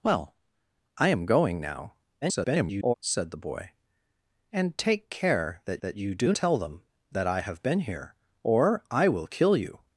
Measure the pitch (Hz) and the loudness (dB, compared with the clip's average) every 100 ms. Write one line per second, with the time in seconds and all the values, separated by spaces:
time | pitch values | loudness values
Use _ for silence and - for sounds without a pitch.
0 | 226 127 80 _ _ _ _ _ _ - | 2 0 -2 _ _ _ _ _ _ 0
1 | 170 110 85 127 143 87 76 71 113 _ | 2 2 4 4 4 -2 -6 -8 -14 _
2 | _ _ 165 120 123 127 87 98 123 120 | _ _ -4 -2 0 0 0 -2 -2 -2
3 | - - 85 78 78 65 95 _ _ _ | -2 -4 -4 -8 -8 -10 -12 _ _ _
4 | _ _ _ _ _ 202 185 - 220 208 | _ _ _ _ _ -2 -2 -2 0 0
5 | _ - 185 110 80 87 - 92 95 101 | _ -2 0 2 0 -6 -8 -6 -6 -6
6 | 98 90 139 202 175 139 80 73 _ _ | -6 0 2 2 2 0 -2 -10 _ _
7 | _ 95 92 92 92 87 127 180 131 82 | _ -2 0 -2 -4 -4 0 0 -2 -6
8 | - _ _ _ 113 113 165 226 _ 120 | -10 _ _ _ 2 4 4 2 _ 2
9 | 185 98 80 - 185 175 87 - _ | 2 2 -6 2 4 4 0 -10 _